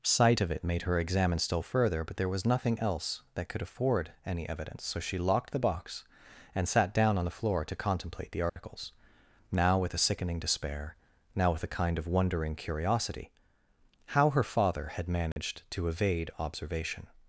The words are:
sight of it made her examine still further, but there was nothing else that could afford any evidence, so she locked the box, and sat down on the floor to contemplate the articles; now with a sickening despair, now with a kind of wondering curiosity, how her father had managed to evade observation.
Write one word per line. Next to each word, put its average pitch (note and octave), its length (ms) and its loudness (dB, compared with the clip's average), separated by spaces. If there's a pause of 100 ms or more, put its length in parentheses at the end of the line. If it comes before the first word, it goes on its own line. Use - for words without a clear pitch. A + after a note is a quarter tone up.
sight A#2 340 6
of F2 100 2
it D#2 120 -2
made E2+ 200 0
her F2+ 160 2
examine F2 400 2
still E2+ 220 -2
further, F#2 420 0
but - 140 -8
there F#2 120 0
was F#2 160 -4
nothing A#2 340 2
else G2 420 -2 (140)
that E2+ 140 -4
could - 120 -6
afford A#2+ 500 0 (140)
any F2 240 -4
evidence, E2 340 -6
so - 160 -6
she - 180 -4
locked F#2 360 0
the C#3 60 -2
box, F#2+ 460 -2 (500)
and F2+ 140 0
sat G#2 260 2
down A2 240 4
on F2+ 60 0
the E2+ 60 0
floor F#2 340 -2
to - 120 -8
contemplate F2+ 560 -4
the E2+ 100 -2
articles; - 500 -6 (600)
now F#2 260 4
with F2+ 160 0
a F#2 40 -2
sickening F2 400 0
despair, D2 580 -4 (380)
now F2+ 180 4
with D#2+ 100 -2
a F2 60 -6
kind E2+ 300 0
of D#2+ 80 -4
wondering F2 500 2
curiosity, F2 760 -2 (760)
how D3 240 4
her C3+ 120 2
father F2+ 520 2
had - 120 -4
managed E2+ 640 -2
to E2+ 160 -2
evade E2 520 0
observation. D#2+ 680 -6 (240)